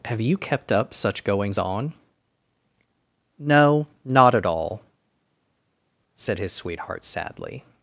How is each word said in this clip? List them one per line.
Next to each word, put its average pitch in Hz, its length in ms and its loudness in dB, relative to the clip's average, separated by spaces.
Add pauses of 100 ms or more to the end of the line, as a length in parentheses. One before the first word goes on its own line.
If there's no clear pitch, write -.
Have 113 140 -4
you 127 160 0
kept - 360 -6
up 104 240 0
such - 280 -4
goings 101 360 -2
on?' 101 360 -4 (1400)
'No, 147 480 4 (180)
not 131 300 6
at 101 120 0
all!' 82 360 -4 (1300)
said - 240 -6
his 95 140 -6
sweetheart, - 520 -8
sadly. - 600 -10 (180)